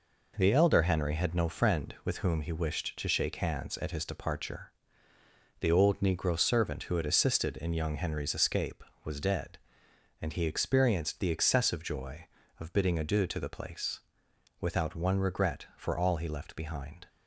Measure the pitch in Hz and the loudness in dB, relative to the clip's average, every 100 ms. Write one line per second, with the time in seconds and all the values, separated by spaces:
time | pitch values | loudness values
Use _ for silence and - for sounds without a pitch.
0 | _ _ _ - 95 127 165 87 82 80 | _ _ _ 2 4 6 6 6 6 2
1 | 73 78 85 87 82 - 113 82 - - | 2 0 0 2 0 2 2 2 -2 -6
2 | - - 92 80 73 82 80 - - - | -6 -2 0 0 -2 -2 -2 -2 -8 -6
3 | - - 76 - 87 73 - - 87 80 | -4 -2 -2 -2 -2 -2 -6 -6 -4 -4
4 | - - - 76 - - - _ _ _ | -6 -4 -4 -4 -6 -10 -12 _ _ _
5 | _ _ _ _ _ _ 85 85 101 95 | _ _ _ _ _ _ 2 6 6 4
6 | 101 92 90 82 - 120 107 71 - 85 | 0 2 0 0 0 2 0 -4 -2 -2
7 | 76 - 131 - 78 73 82 82 78 76 | 0 0 2 0 -2 -4 -2 -2 -2 -2
8 | 87 76 73 - - 98 73 - - _ | -2 -2 -4 -2 0 0 -2 -6 -20 _
9 | - 73 92 90 - - _ _ _ _ | -8 -2 0 -2 -4 -16 _ _ _ _
10 | _ _ 78 90 82 - - 131 131 92 | _ _ -6 0 -2 -2 0 4 4 2
11 | 73 - 92 82 - 127 - 80 - 71 | -2 -2 -2 2 2 2 2 -4 -4 -6
12 | 67 73 - _ _ _ 85 104 90 85 | -6 -10 -16 _ _ _ -2 2 2 2
13 | 78 104 92 80 78 - - 80 - - | 2 0 0 -2 -6 -6 -10 -6 -8 -8
14 | _ _ _ _ _ _ 90 92 80 80 | _ _ _ _ _ _ -2 0 -2 0
15 | 90 95 95 92 92 69 - - - 80 | 0 2 0 0 -2 -2 -12 -8 -4 0
16 | 92 82 82 76 - - 78 76 69 82 | 2 0 -2 -4 -6 -8 -6 -6 -8 -14
17 | - _ | -20 _